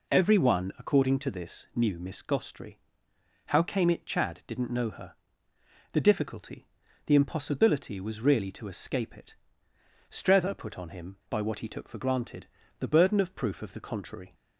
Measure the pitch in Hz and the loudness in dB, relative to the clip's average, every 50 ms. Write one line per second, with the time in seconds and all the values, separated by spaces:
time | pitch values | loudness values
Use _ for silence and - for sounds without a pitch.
0 | _ _ 135 139 165 185 214 196 139 127 98 90 92 95 - - - - - 139 | _ _ 2 2 6 6 4 6 6 4 4 2 0 -4 -6 -8 -4 2 2 4
1 | 131 131 135 135 - 127 95 95 85 - - - - _ _ 117 117 107 87 85 | 4 4 0 0 0 -4 -4 -4 -8 -8 -12 -16 -18 _ _ 2 2 2 0 -2
2 | 87 95 92 - - - 139 139 - - - - 95 104 - _ _ _ _ _ | -6 -8 -8 -10 -2 -2 -2 -2 -2 -8 -14 -14 -14 -14 -14 _ _ _ _ _
3 | _ _ _ _ _ _ _ _ _ - - 156 170 - - 196 180 175 170 - | _ _ _ _ _ _ _ _ _ 2 2 2 2 2 0 2 2 2 2 0
4 | _ - - 180 135 90 87 - _ - 113 123 123 117 120 123 120 110 - - | _ -6 -2 -2 -2 -2 -4 -10 _ -8 -4 -4 -4 -2 -2 -2 -2 -4 -6 -8
5 | 98 - - _ _ _ _ _ _ _ _ _ _ _ _ - _ _ - 156 | -14 -14 -16 _ _ _ _ _ _ _ _ _ _ _ _ -20 _ _ -2 4
6 | 135 202 202 - 151 - - 90 - - - - _ _ _ _ _ _ _ _ | 4 4 4 4 -2 -6 -6 -14 -12 -14 -14 -14 _ _ _ _ _ _ _ _
7 | _ - 143 143 143 - - 151 - - 147 139 220 220 160 135 - - 104 95 | _ 4 4 4 4 2 -4 -6 -4 -4 2 4 4 4 4 0 -2 -8 -8 -6
8 | 95 107 110 107 113 143 143 113 98 95 - - 117 98 92 - - - - 127 | -6 -6 -6 0 2 4 4 4 0 -4 -8 -8 -10 -10 -8 -8 -6 -4 -4 -4
9 | 113 - - - - - - _ _ _ _ _ _ _ _ _ _ _ _ _ | -4 -4 -10 -20 -20 -20 -20 _ _ _ _ _ _ _ _ _ _ _ _ _
10 | _ _ - - - - 190 196 151 196 196 - - 107 - - 87 82 82 90 | _ _ -12 -2 2 4 4 4 4 0 -6 -6 -10 -10 -8 -8 -10 -10 -10 -10
11 | 82 92 98 _ _ _ - 107 104 107 104 - - 110 - - - - - 104 | -10 -10 -12 _ _ _ -2 -2 -2 -2 -4 -4 -6 -8 -8 -10 -10 -10 -10 -6
12 | - 131 131 127 117 - - - - _ _ _ _ _ _ _ - 113 - 160 | -2 -2 -2 -2 -4 -6 -10 -14 -16 _ _ _ _ _ _ _ -4 4 6 6
13 | 180 190 208 202 190 175 _ - - 107 95 - 107 - - 110 - - 123 104 | 6 6 4 2 0 0 _ -2 -2 -2 -2 -4 -8 -10 -10 -12 -8 -6 -6 -6
14 | 92 - - 95 92 - _ _ _ _ _ | -6 -8 -12 -12 -14 -16 _ _ _ _ _